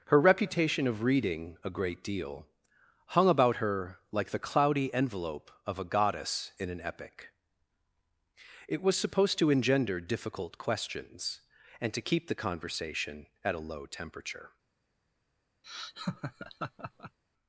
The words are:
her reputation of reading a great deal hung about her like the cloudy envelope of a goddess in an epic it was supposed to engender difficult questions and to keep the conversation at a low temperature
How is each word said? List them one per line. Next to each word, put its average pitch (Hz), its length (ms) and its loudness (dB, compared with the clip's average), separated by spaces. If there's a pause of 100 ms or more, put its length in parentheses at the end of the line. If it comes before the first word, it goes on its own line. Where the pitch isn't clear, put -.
her 147 140 8
reputation 170 680 4
of 110 160 -2
reading 87 600 0
a 101 60 -4
great 92 340 -4
deal 76 440 -6 (600)
hung 185 220 6
about 131 280 6
her 95 440 -4 (100)
like 101 200 0
the 104 100 -2
cloudy 143 520 2
envelope 98 600 -2 (140)
of 90 120 -4
a 92 60 -4
goddess 98 760 0
in 95 120 -4
an 87 100 -6
epic - 480 -10 (1400)
it 160 160 -4
was 190 140 4
supposed - 420 2
to 156 120 6
engender 123 500 4
difficult 92 560 -6
questions - 840 -6 (400)
and 113 100 -2
to - 80 -4
keep - 280 -2
the - 120 -4
conversation 80 840 -6 (180)
at 95 100 0
a 82 60 -6
low 78 240 -8
temperature - 680 -12 (3000)